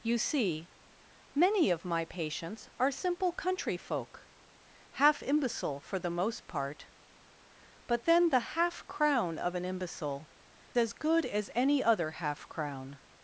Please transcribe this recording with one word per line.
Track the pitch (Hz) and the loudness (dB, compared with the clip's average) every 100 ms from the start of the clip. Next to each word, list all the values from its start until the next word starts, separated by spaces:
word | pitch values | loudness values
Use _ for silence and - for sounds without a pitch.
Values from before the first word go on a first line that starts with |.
"You | 226 233 | 0 0
see, | - 294 202 156 170 - - - - - - | 0 0 0 -2 -8 -20 -20 -20 -20 -20 -6
many | 277 359 427 240 | 2 4 4 4
of | 170 | 2
my | 180 165 | 0 -2
patients | 165 196 156 - 170 220 - - | -2 -4 -4 -4 -8 -10 -14 -2
are | 269 | 0
simple | 262 359 349 359 | 0 -2 0 -2
country | - 370 370 - 180 | -2 -4 -2 -4 -6
folk, | - 147 120 - - - - - - - - | -4 -4 -4 -14 -20 -20 -20 -20 -20 -20 -18
half | - 294 294 | 2 2 2
imbecile | - 294 262 - 165 139 | 0 0 0 -2 -4 -4
for | - 185 | -4 -4
the | 170 | -2
most | 175 208 220 - | 0 -2 -4 -6
part, | 160 139 143 - - - - - - - - - - | -4 -4 -6 -16 -20 -20 -20 -20 -20 -20 -20 -20 -20
but | - 233 | -2 0
then | 277 339 349 | 4 6 6
the | 262 214 330 | 4 0 -2
half | 349 - - | -2 -2 -12
crown | - 302 269 175 160 | 0 2 4 0 0
of | 175 | -2
an | 175 | -2
imbecile | 180 185 180 - 147 139 160 - - - - 240 | -4 -4 -6 -4 -4 -4 -10 -20 -20 -20 -4 0
as | 226 | 0
good | - 311 330 | -2 2 2
as | 285 208 202 233 | 2 -4 -2 0
any | 269 294 | 2 4
other | - 208 156 | 4 2 0
half | - 160 147 - | -2 -4 -4 -8
crown. | - 147 135 135 143 - - | -6 -4 -6 -10 -14 -20 -20